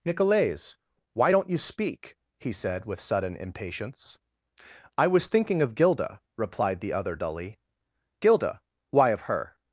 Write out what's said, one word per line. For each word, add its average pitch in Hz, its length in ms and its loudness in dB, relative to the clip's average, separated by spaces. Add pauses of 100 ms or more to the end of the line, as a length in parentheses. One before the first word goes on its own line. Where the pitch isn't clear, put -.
"Nicolaes, 175 720 0 (360)
why 131 180 4
don't 190 200 2
you 180 80 -2
speak?" - 580 -6 (240)
he 117 140 -6
said 92 320 -4
with 101 160 -8
sudden 95 340 -2
impatience. 95 800 -12 (800)
"I 151 120 4
was 180 180 4
thinking 208 340 2
of 120 140 0
Gilda," 139 460 2 (160)
replied 98 420 -2
the 101 140 -4
other 90 240 -4
dully. 85 400 -8 (640)
"Gilda? - 400 2 (300)
Why 135 180 6
of 107 140 -2
her?" - 340 -4 (160)